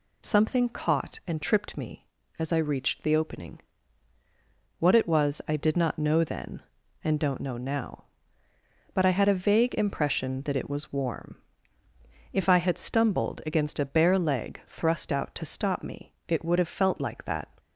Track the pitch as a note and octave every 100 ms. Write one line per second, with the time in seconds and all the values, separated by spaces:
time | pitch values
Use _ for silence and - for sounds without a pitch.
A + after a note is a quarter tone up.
0 | _ _ - G#3 A3 B3 B3 - - C#3+
1 | - - - D#3 - G3+ - - A2 -
2 | _ _ _ - D#3+ E3 D3 C#3 - -
3 | D#3 D#3 D#3 - E2+ - _ _ _ _
4 | _ _ _ _ _ _ _ _ E3+ A3
5 | - D#3+ D3 C#3+ - D3+ D#3 E3 E3+ -
6 | D3+ D#3+ D#3+ E2 - - _ _ _ _
7 | D#3 D3+ D3 C#3 C#3 A#2+ B2+ C#3+ G2 -
8 | _ _ _ _ _ _ _ _ _ -
9 | F#3 F3+ G3+ F#3 F#3+ G#3+ B3 - G#3 -
10 | D3 - C3 C3 C#3+ C3+ - C#3+ - C#3
11 | C3 F2 - - _ _ _ _ _ _
12 | - - - G3+ F#3 F3+ E3+ E3+ - A3+
13 | A3+ D3+ A2+ - - D#3 D3+ - C#3 D#3+
14 | E3+ F#3+ D#3+ C3 - - - - D#3+ E3
15 | - C#3 - - D#3 - G3+ F#3 - -
16 | - _ - D#3+ E3 F3 E3+ - F#3+ -
17 | C3 - - D#2+ - _ _